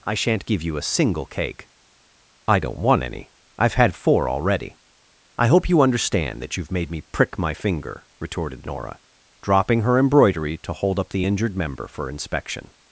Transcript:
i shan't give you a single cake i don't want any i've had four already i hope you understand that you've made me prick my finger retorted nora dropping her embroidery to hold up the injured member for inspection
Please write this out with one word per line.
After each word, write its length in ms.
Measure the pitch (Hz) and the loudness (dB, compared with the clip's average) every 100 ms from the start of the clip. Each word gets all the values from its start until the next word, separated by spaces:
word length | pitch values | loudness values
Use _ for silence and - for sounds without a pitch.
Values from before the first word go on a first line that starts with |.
i 120 | - | -4
shan't 320 | 110 - 110 - | -2 0 -2 0
give 160 | 98 | -2
you 140 | 82 76 | -2 -4
a 100 | - | -4
single 400 | - 139 80 69 | 0 0 0 -4
cake 420 | - 73 - - _ _ _ _ _ _ _ - | -6 -6 -8 -20 _ _ _ _ _ _ _ 0
i 100 | 98 | 0
don't 220 | 65 50 | 0 -2
want 240 | 110 117 | 0 2
any 300 | 62 52 - _ _ | 0 -10 -14 _ _
i've 200 | - 117 | 0 0
had 180 | - 117 | 4 2
four 340 | - - 113 65 | 2 2 2 2
already 520 | 67 85 98 - - _ _ _ _ _ - | 0 -2 -2 -4 -16 _ _ _ _ _ -2
i 80 | |
hope 240 | 117 175 - | 4 4 4
you 100 | 170 | 4
understand 640 | 131 120 - 98 71 55 | 4 2 0 -2 -2 -8
that 160 | 62 - | -8 -8
you've 140 | 80 | -4
made 180 | 92 78 | -4 -4
me 120 | 80 | -8
prick 360 | - - 127 - | -8 0 0 0
my 160 | 82 | -4
finger 560 | 78 107 80 71 - _ _ | -2 -2 -2 -6 -14 _ _
retorted 480 | 80 - 78 64 62 | -8 -6 -6 -8 -10
nora 340 | 67 55 - _ _ _ _ | -8 -10 -14 _ _ _ _
dropping 400 | - 98 95 117 | 2 2 4 2
her 160 | 110 123 | 4 4
embroidery 580 | 135 143 110 85 76 80 | 6 6 6 4 -4 -6
to 160 | - | -8
hold 280 | - 98 92 | -4 -2 -2
up 100 | 92 | -2
the 160 | 98 | -2
injured 320 | 92 98 110 95 | 0 0 -2 -2
member 320 | 80 65 50 | -4 -6 -10
for 200 | - 67 | -8 -8
inspection 600 | 73 - 71 - - - _ _ | -8 -6 -6 -6 -12 -14 _ _